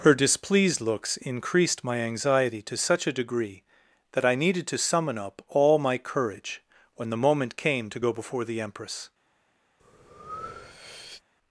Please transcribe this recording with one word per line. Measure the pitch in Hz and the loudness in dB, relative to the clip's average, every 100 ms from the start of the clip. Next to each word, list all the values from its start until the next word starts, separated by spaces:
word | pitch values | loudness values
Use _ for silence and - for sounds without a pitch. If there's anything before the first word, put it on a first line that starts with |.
Her | 160 | 8
displeased | 131 135 - - 196 190 143 | 6 4 2 2 4 4 0
looks | 110 107 - - | -2 -4 -4 -8
increased | 143 123 - 180 170 - | -6 -8 0 2 2 0
my | 127 120 | -4 -2
anxiety | 117 113 139 135 127 110 | -2 -2 2 2 2 -4
to | - | -10
such | 120 - 175 | -6 0 0
a | 165 | 0
degree | 131 117 120 107 95 _ _ _ _ _ | -2 -2 -2 -2 -8 _ _ _ _ _
that | - | 2
I | 123 | 2
needed | 127 165 180 - | 4 2 0 -4
to | 127 | -4
summon | - 170 160 110 | 0 0 0 -6
up | 98 - _ | -10 -14 _
all | 143 143 156 | 4 6 6
my | 139 127 | 4 -2
courage | - 143 117 95 - - _ _ _ | -2 -2 -2 -4 -12 -14 _ _ _
when | - 117 | -10 -6
the | 117 | 2
moment | 135 147 123 | 2 2 -2
came | - 156 135 107 | -2 -2 -2 -6
to | 117 | -2
go | 120 | -2
before | 110 - 127 | -2 -6 -6
the | 117 113 | -4 -6
Empress. | 107 - 110 - - _ _ _ _ _ _ _ _ _ - 1077 1077 1077 1077 1077 1077 - - - - - _ _ _ | -6 -10 -12 -12 -14 _ _ _ _ _ _ _ _ _ -20 -20 -14 -12 -12 -16 -20 -20 -20 -18 -18 -20 _ _ _